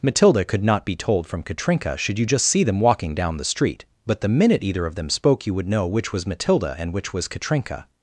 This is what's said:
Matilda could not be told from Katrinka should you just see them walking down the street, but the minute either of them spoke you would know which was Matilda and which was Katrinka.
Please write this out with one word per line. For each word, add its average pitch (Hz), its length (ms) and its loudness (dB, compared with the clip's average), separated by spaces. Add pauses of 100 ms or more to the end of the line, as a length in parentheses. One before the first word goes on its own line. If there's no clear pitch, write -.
Matilda 135 400 4
could 98 200 -2
not 104 200 2
be 95 120 -4
told 90 320 0
from 87 160 -6
Katrinka 87 520 -2
should 98 220 -4
you 117 80 0
just 120 220 0
see 190 180 2
them 98 160 2
walking 104 340 2
down 82 220 -2
the 71 80 -8
street, - 400 -2 (220)
but 110 160 -2
the 101 80 -2
minute 185 340 4
either 90 220 -2
of 80 100 -6
them 82 140 -6
spoke - 360 2
you 104 80 -2
would 92 140 -2
know 101 180 0
which 104 280 -2
was 90 120 -4
Matilda 95 540 0
and 85 140 -4
which 98 200 -6
was 90 140 -4
Katrinka. - 580 -4 (180)